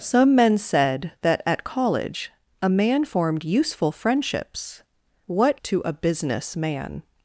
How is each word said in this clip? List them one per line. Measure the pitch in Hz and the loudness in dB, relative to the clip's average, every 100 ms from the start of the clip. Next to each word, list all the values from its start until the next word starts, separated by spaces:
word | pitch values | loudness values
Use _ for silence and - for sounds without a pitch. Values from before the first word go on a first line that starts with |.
Some | - 247 269 | 2 4 6
men | 262 233 214 | 6 6 4
said | - 156 139 131 160 _ | 2 2 2 0 -6 _
that | 165 160 | 0 0
at | 165 165 | 0 -4
college | - 262 247 139 - - - _ _ _ | -4 -2 0 0 -4 -8 -12 _ _ _
a | 190 | 0
man | 190 220 277 | 2 2 0
formed | 302 185 165 156 | 0 0 0 -2
useful | 156 214 311 - 156 | 0 0 0 -2 -4
friendships. | - 220 269 - - - - - - _ _ _ _ - | 0 -2 0 -2 -6 -8 -14 -16 -18 _ _ _ _ -6
What | 180 262 285 | 0 0 0
to | - 185 | -4 -4
a | - | -2
business | 160 170 160 147 117 - 160 | -2 -2 -2 -4 -4 -6 -6
man? | 160 143 - 151 - _ | -6 -6 -8 -12 -14 _